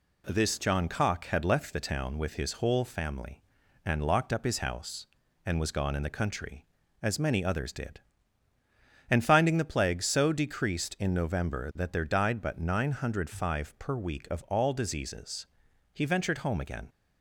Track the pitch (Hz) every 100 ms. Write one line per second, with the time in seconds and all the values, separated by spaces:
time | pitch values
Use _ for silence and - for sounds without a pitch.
0 | _ _ - 92 107 - 107 95 85 -
1 | 139 87 - 85 87 131 - 73 - 69
2 | 65 76 76 - 69 - 117 123 120 -
3 | 78 67 60 - _ _ _ _ - 76
4 | 76 101 - 113 123 - 64 60 - -
5 | - _ _ _ - 82 78 76 71 71
6 | 73 - 107 - - 69 _ _ _ _
7 | 113 107 151 107 90 80 65 - - -
8 | _ _ _ _ _ _ _ _ _ -
9 | - 120 113 156 165 165 156 123 92 87
10 | - 139 147 151 147 - 113 87 - -
11 | 98 90 82 92 87 67 69 85 90 90
12 | 76 95 104 117 78 - 82 95 139 135
13 | 120 104 80 - 90 76 76 - - 131
14 | 90 71 - 82 - 101 135 135 110 80
15 | 67 57 - - - _ _ _ _ -
16 | 147 180 185 151 147 135 135 104 - _
17 | _ _